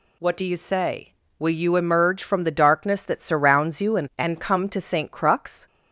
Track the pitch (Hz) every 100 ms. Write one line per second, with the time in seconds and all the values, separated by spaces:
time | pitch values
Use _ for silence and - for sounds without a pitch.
0 | _ _ 175 175 185 175 - 190 170 -
1 | - _ _ _ 160 165 170 175 170 170
2 | 175 190 - 185 165 147 147 156 202 202
3 | - - - 156 143 143 160 151 202 214
4 | 143 - 165 165 - 185 196 196 - 170
5 | 143 - 156 233 - - - _ _